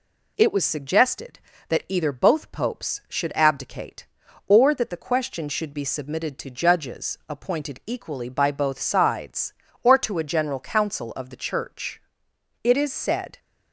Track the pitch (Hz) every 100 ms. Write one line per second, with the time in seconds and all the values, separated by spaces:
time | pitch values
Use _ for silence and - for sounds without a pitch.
0 | _ _ _ - 226 196 - 156 139 190
1 | 254 - - - _ _ _ 160 - 190
2 | 156 131 196 247 - - 123 - - -
3 | _ - 165 - 156 139 131 - 78 -
4 | - _ _ - _ 208 269 294 240 -
5 | - 254 247 - 147 - 156 147 139 -
6 | 135 160 160 135 139 123 170 175 143 -
7 | - - - 147 - 165 147 127 - 240
8 | - 135 123 127 143 143 139 135 - 196
9 | 156 113 73 - - _ _ _ 240 262
10 | - 180 151 165 151 135 - 214 208 -
11 | 117 - 127 131 - 175 113 - - -
12 | _ _ _ _ _ _ 240 254 285 -
13 | - 135 - - _ _ _